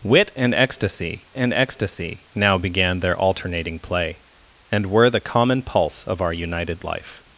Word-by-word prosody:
Wit 130 - +6
and 125 -2 +1
ecstasy 105 - 0
and 125 -2 0
ecstasy 105 -10 -2
now 100 -2 +5
began 90 -1 +1
their 90 -1 0
alternating 85 -3 -2
play, 90 -2 -3 0.5
and 105 -1 0
were 115 +5 +6
the 120 - 0
common 125 +2 +2
pulse - - -1
of - - -5
our 85 -2 0
united 85 +1 -5
life. - - -9
95 Hz, 155 wpm, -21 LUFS, 85-120 Hz, 0.5 s, Wit